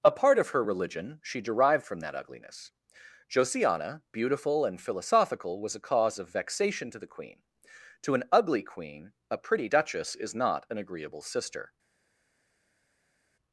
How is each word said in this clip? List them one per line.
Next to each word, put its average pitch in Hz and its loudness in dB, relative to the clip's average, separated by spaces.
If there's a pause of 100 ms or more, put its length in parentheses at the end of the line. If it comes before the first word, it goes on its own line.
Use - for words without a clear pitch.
A 196 10
part 269 4
of 180 0
her 131 0
religion 98 -4
she - -8
derived 127 4
from 90 -10
that 76 -8
ugliness. - -14 (560)
Josiana, 127 0 (120)
beautiful 139 0
and 92 -2
philosophical, 101 0
was 104 -6
a 104 -16
cause 113 2
of 90 -10
vexation 139 -4
to 117 -16
the 98 -12
queen. - -16 (600)
To 143 2
an 127 2
ugly 175 4
queen, 78 -14 (180)
a 113 -2
pretty 151 -2
duchess 120 0
is 107 -8
not 110 0
an 113 -6
agreeable 78 -10
sister. - -8 (1800)